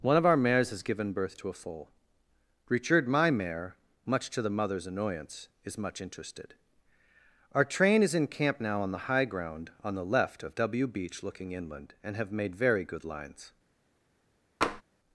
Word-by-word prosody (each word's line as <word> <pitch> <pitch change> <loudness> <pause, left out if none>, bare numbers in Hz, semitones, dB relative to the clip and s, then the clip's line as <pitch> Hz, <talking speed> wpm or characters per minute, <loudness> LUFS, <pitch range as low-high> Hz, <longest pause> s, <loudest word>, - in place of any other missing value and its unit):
One 140 +5 +6
of 170 - +5
our 170 -2 +9
mares 125 -2 +4
has 100 -4 -7
given 105 -1 -3
birth 95 0 -4
to - - -7
a - - -7
foal; 80 -2 -12 0.8
richard 125 +5 +4
my 150 +6 +5
mare, 90 - -2 0.3
much - - -1
to - - -2
the 105 - -1
mother's 100 -3 -2
annoyance, 95 -6 -6 0.2
is - - -9
much - - -6
interested. - - -12 1.0
Our 140 - +5
train 190 +7 +6
is 190 -4 +4
in 160 -4 +3
camp 140 0 0
now 105 -3 -1
on 95 -1 -3
the 95 0 -7
high 130 0 +3
ground 85 -7 -8
on 105 -2 -4
the 95 -1 -5
left 90 - +1
of" - - -11
W" 120 +4 0
Beach 100 -8 -7
looking 95 0 -9
inland, 80 -6 -10
and 105 0 -7
have 110 -3 -4
made 105 -3 -3
very - - +3
good - - -10
lines. 75 -3 -11
105 Hz, 180 wpm, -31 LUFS, 90-130 Hz, 1.0 s, our